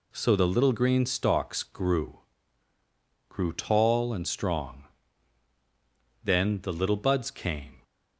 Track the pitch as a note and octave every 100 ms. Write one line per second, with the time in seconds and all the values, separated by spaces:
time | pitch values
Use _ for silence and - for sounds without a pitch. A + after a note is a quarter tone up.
0 | _ - - G2 F2+ G2+ C3+ A2+ B2+ B2+
1 | B2+ - A2+ D#2+ - - - - F#2 E2+
2 | C#2 C#2+ _ _ _ _ _ _ _ _
3 | _ _ _ - F2 E2+ - G#2+ A2+ A#2
4 | A#2+ G#2 F2 - G2 E2 C2+ C2 - _
5 | _ _ _ _ _ _ _ _ _ _
6 | _ _ F#2+ F2+ G2 G2+ F#2+ E2 F#2+ G2+
7 | C3+ C3+ A#2+ - F2+ D2+ C#2 - _ _
8 | _